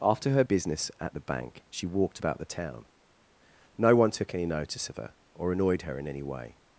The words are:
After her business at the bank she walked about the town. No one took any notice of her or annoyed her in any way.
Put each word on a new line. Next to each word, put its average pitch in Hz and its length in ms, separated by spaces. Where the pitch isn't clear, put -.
After 110 280
her 135 120
business 90 600
at 80 160
the 76 60
bank 62 500
she - 160
walked 92 320
about 78 220
the 78 60
town. 65 420
No 117 180
one 113 160
took - 240
any 87 100
notice 78 440
of - 80
her - 160
or 87 200
annoyed 92 300
her 67 140
in 71 120
any 69 140
way. 64 340